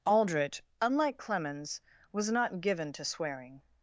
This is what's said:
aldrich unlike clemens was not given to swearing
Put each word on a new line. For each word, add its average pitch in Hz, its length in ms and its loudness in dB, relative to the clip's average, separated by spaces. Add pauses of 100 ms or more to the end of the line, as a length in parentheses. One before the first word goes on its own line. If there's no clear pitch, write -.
aldrich 180 580 4 (180)
unlike 269 380 2
clemens 147 640 -4 (320)
was 208 180 -2
not 226 300 0
given 165 320 -2
to 147 120 -10
swearing 135 560 -6 (220)